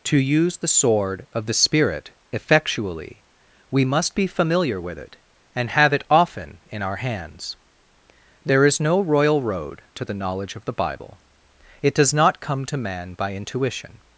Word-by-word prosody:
To 150 - +2
use 155 +6 +2
the 170 - +1
sword 100 -4 +2
of 115 -1 -6
the 115 - -4
Spirit 150 +6 +2 0.2
effectually, 110 - -1 0.5
we 135 0 +2
must 150 +6 0
be 200 - +1
familiar 175 - -1
with 85 -1 -10
it, - - -17 0.4
and 125 -1 -3
have 150 +1 +5
it 145 - -1
often 170 +3 +2
in 105 - -9
our 95 0 -4
hands. 100 - -8 0.9
There 135 +1 +4
is 145 +1 +4
no 165 +4 +2
royal 150 -5 +2
road 105 -6 -7
to - - -8
the 105 - -7
knowledge 95 -1 -6
of - - -16
the - - -6
Bible. - - -6 0.6
It 140 - +1
does 150 -2 +5
not 155 +1 +4
come 140 -2 -5
to 145 - -5
man 90 -7 -8
by 100 +2 -5
intuition. 120 +6 -6
135 Hz, 170 wpm, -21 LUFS, 100-150 Hz, 0.9 s, have